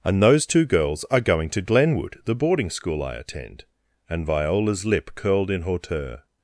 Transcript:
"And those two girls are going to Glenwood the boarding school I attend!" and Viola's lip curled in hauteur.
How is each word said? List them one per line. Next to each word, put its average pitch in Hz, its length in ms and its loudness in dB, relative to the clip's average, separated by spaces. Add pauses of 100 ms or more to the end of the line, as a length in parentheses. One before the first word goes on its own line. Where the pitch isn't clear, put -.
"And 95 180 2
those 131 260 6
two 165 180 2
girls 78 460 0
are 131 100 2
going 80 300 0
to 101 100 -4
Glenwood 117 640 0
the 113 100 -2
boarding 143 360 0
school 76 320 -4
I 64 140 -8
attend!" 58 480 -14 (420)
and 85 180 -4
Viola's 90 600 0
lip 104 280 0
curled 98 360 0
in 92 140 -4
hauteur. 78 600 -6 (200)